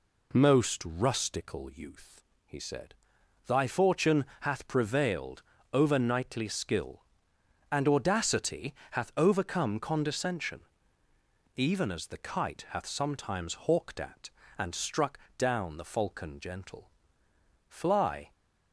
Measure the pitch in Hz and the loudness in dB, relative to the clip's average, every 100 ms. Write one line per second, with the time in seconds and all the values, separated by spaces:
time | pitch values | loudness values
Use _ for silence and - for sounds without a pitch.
0 | _ _ _ 123 143 135 - - 87 82 | _ _ _ 6 8 8 4 -4 -8 0
1 | 127 - - - - 69 67 67 73 - | 0 0 -4 -6 -8 -10 -10 -12 -14 -14
2 | - - _ _ _ 73 - 60 - - | -20 -20 _ _ _ -12 -10 -10 -12 -20
3 | _ _ _ _ - 127 131 - 190 170 | _ _ _ _ 0 0 2 4 2 4
4 | 156 151 131 - 147 135 - 131 107 131 | 4 2 0 -6 -4 -4 0 0 2 2
5 | 139 82 65 65 _ _ _ 131 151 143 | 2 0 -6 -12 _ _ _ 2 4 4
6 | 120 123 123 120 107 - - 107 65 - | 4 0 -2 -6 -6 -6 0 0 -2 -12
7 | _ _ _ _ _ _ _ 147 139 143 | _ _ _ _ _ _ _ 2 4 4
8 | 139 214 - - - 73 127 - - - | 4 2 2 -2 -2 -8 -12 -12 -8 -6
9 | 117 - 175 190 185 185 123 107 - 156 | -4 4 4 4 0 0 0 -2 -2 -2
10 | 151 - 180 175 - - - _ _ _ | -2 -2 -4 -4 -6 -8 -18 _ _ _
11 | _ _ _ _ _ - 135 190 131 85 | _ _ _ _ _ -2 0 2 -2 -4
12 | - - - 190 156 76 - - - - | -8 -12 -6 -4 -4 -6 -8 -8 -6 -4
13 | 143 139 - 95 - - - 165 - - | -4 -4 -4 -4 -4 -4 0 0 0 -10
14 | 69 - - _ - - 92 - - - | -10 -12 -20 _ -20 -8 -6 -4 -4 0
15 | 143 - - - 127 120 87 78 78 117 | -2 -2 -20 0 0 2 -2 -8 -6 -2
16 | 101 - 82 71 90 92 - - _ _ | -2 -4 -10 -10 -10 -10 -12 -18 _ _
17 | _ _ _ _ _ _ _ - 165 202 | _ _ _ _ _ _ _ -4 2 2
18 | 127 73 73 _ _ _ _ | 2 -2 -12 _ _ _ _